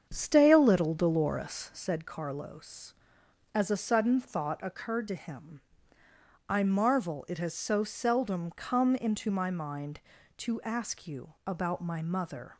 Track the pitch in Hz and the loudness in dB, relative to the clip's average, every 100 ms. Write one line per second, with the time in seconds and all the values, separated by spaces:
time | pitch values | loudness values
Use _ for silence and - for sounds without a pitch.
0 | _ - - 294 294 311 269 180 160 160 | _ -10 4 8 10 10 8 6 2 2
1 | 170 160 147 139 135 - - - - 160 | 2 2 0 -2 -6 -12 -14 -10 -6 -6
2 | 160 - 147 143 - 156 - - - _ | -6 -10 -8 -8 -10 -16 -18 -18 -20 _
3 | _ _ _ _ _ 214 202 202 - 226 | _ _ _ _ _ -2 0 0 2 2
4 | 220 254 - 180 147 156 185 - - 226 | 4 0 0 -4 -4 -4 -8 -10 -6 -6
5 | 214 185 - 131 151 147 _ _ _ _ | -4 -8 -8 -14 -14 -20 _ _ _ _
6 | - - _ _ - 202 196 190 226 269 | -20 -20 _ _ -4 0 2 4 4 2
7 | 170 147 - 165 170 - - 208 214 - | 0 -8 -8 -4 -4 -6 -2 0 0 -2
8 | 240 240 233 180 170 - - 247 254 254 | 0 0 0 -4 -6 -10 -2 2 2 2
9 | 226 214 220 196 185 175 147 143 147 147 | 0 -2 -2 -2 -2 -4 -6 -8 -8 -12
10 | _ - _ - - 226 220 233 220 - | _ -20 _ -10 -6 -4 -4 -6 -6 -10
11 | - 139 156 _ - 170 175 175 170 165 | -10 -10 -12 _ -8 -4 -2 -2 -4 -4
12 | 160 185 175 131 120 | -4 -4 -4 -10 -12